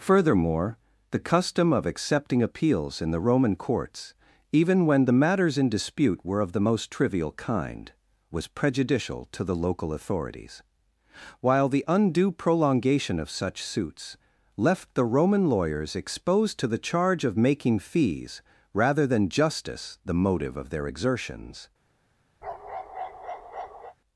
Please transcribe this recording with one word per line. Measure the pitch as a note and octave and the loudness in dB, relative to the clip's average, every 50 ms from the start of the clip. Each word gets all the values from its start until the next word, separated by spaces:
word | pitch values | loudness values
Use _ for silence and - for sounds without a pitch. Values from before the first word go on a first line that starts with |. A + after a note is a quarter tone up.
Furthermore, | - - F#3+ G3 F3+ D#3 A#2 F#2 E2 E2 D#2+ D#2+ F2 A2 A2+ _ _ _ _ _ _ _ | 4 4 4 4 6 4 4 4 4 2 2 0 0 -2 -4 _ _ _ _ _ _ _
the | - B2 | -6 -6
custom | - - E3 F3 F3+ - - - F3 E3+ | 0 2 0 2 2 0 0 2 2 4
of | C#3+ G#2+ - | 2 2 0
accepting | F2 D#2 - - - D3+ C#3+ C#3+ _ C3+ B2 | -2 -6 -4 -2 0 0 -2 0 _ 0 0
appeals | A#2 G2+ _ - E3 D#3+ B2+ E2+ D2 C#2 - - F2 | 0 0 _ -2 0 2 2 0 -2 -4 -6 -4 -2
in | D#2+ | -2
the | E2 E2 | -2 0
Roman | F2+ A#2+ B2 C3 C3 G#2+ F#2+ | 2 2 2 4 4 2 0
Courts, | - - - B2 F2+ B1+ - - - - - _ _ _ _ _ _ _ _ | -2 -2 -2 -2 -2 -2 -6 -12 -18 -18 -18 _ _ _ _ _ _ _ _
even | - D3+ E3+ E3+ F#3 F#3+ F3 | 2 2 4 4 4 4 4
when | D3+ C#3+ C3+ C3 | 4 6 6 6
the | B2 B2 | 6 6
matters | B2+ D3 E3 G3 F#3+ F#3 E3 B2+ C#3+ | 6 6 4 4 2 2 0 2 2
in | C3+ B2 | 0 2
dispute | G#2+ F#2+ - - _ - D3 A2+ F2+ - - | 0 -2 -4 -6 _ 2 2 2 2 0 -2
were | F2 G2 G#2 | -2 0 0
of | G#2 F2 F2 | 0 0 0
the | G#2+ | 0
most | G2+ A2+ A#2 G#2+ - - | 2 2 2 0 -2 -10
trivial | - - D3 G#2+ G2 F2+ D#2 D2 - | -2 -2 0 0 0 -2 -2 -4 -6
kind, | - - - A#2 F#2+ C#2+ A#1+ A1+ A1 G#1+ - _ _ _ _ _ _ _ _ | -8 -6 -4 -2 -2 -4 -6 -8 -12 -14 -18 _ _ _ _ _ _ _ _
was | E2 E2 D#2 | -6 -6 -6
prejudicial | - _ - - C#3+ B2 C3+ C3 - - - - - - B1 B1+ _ | -6 _ -2 -2 0 0 0 0 0 0 -2 -2 -6 -8 -10 -10 _
to | - - G2+ | -8 -6 -2
the | E2+ F2+ | -2 -2
local | E2+ E2+ F2+ F2+ - F2 D#2+ D#2 | 0 0 -2 -2 -2 -4 -6 -6
authorities, | D2 - - G2 E2+ C#2 A#1+ A1 A1+ A1 - - - - _ _ _ _ _ _ _ _ _ - - - - - _ | -6 -6 -4 -4 -4 -4 -6 -10 -14 -16 -18 -20 -20 -20 _ _ _ _ _ _ _ _ _ -20 -20 -20 -20 -16 _
while | - B2+ C3 C#3 C#3 C3+ | 2 2 4 4 4 2
the | C#3 C#3 - | 2 0 0
undue | - E3+ G3+ G#3+ F#3+ D3 E3+ F#3+ G3+ | 2 2 4 4 4 4 2 2 2
prolongation | E3+ - - F3 E3 E3+ D#3 C#3+ C3 B2 A2 B2+ C#3+ C#3 - - F#2+ E2 | 0 0 0 2 2 4 4 4 2 2 2 2 2 2 0 -2 -2 -4
of | D2+ - | -4 -6
such | - - - F#2 - - | -6 -6 -6 -6 -6 -8
suits | - - - A#2 F#2 D#2 - - - - - _ _ _ _ _ _ _ _ | -12 -6 -4 -4 -4 -4 -8 -14 -18 -18 -18 _ _ _ _ _ _ _ _
left | - G#2 D#3 F#3+ - - _ _ | 0 0 0 0 0 -6 _ _
the | C#3 B2+ | -2 0
Roman | A2+ A2+ C#3 E3 F#3+ G#3 G3+ F#3+ D#3 | 2 2 2 4 4 4 2 2 2
lawyers | B2 F#2+ F2 D#2 D2+ D2+ D#2 D2+ - | 2 2 2 0 -2 -4 -6 -6 -6
exposed | F#2+ E2+ - - - _ F3 F#3 G#3 A3 G3 - | -8 -8 -8 -12 -6 _ 0 2 2 2 0 -2
to | - - | -4 -2
the | A#2 A2+ A2+ | -2 -2 -4
charge | - - - E3+ F3+ F#3 F#3 D#3 - | -4 -4 -2 0 0 0 0 0 -2
of | B2 F#2 | -2 2
making | A2 A#2 C3+ D3 - - C3 A2+ | 2 4 4 2 2 2 0 0
fees | G2+ - - - F3 D3 G2 D2+ C2 B1 A#1+ - - _ _ _ _ _ _ - | 0 -2 -2 0 2 2 2 0 -4 -8 -12 -14 -18 _ _ _ _ _ _ 0
rather | G2 A2+ C3+ D3 D#3 D3 | 2 2 2 2 2 2
than | B2 B2+ A2 G2+ E2+ | 2 2 2 2 2
justice | - C3 D3+ D#3+ - - - - A#1+ - - - - _ _ | 2 0 0 0 0 -6 -10 -10 -12 -10 -14 -16 -18 _ _
the | - E2+ | -2 0
motive | F2 F#2 G2 F#2 D#2+ C#2+ C2 B1+ | 2 2 2 2 0 -2 -6 -6
of | C#2+ C2+ B1+ | -8 -8 -6
their | D#2 D2+ C#2+ | -6 -6 -6
exertions. | C#2+ C2 C#2+ G2 B2+ B2+ A2 - - C2+ A1 A1 A#1 - - - _ _ _ _ _ _ _ _ _ _ _ _ _ _ _ - - - - - - - - - - - - - - - - - - - - - - - - - - - - - - - _ _ _ _ | -6 -6 -2 -2 -2 -2 -2 -6 -10 -12 -12 -14 -16 -16 -18 -20 _ _ _ _ _ _ _ _ _ _ _ _ _ _ _ -12 -12 -12 -12 -14 -12 -12 -12 -12 -12 -10 -10 -10 -10 -12 -14 -12 -12 -12 -14 -14 -14 -12 -12 -12 -12 -14 -18 -18 -20 -20 _ _ _ _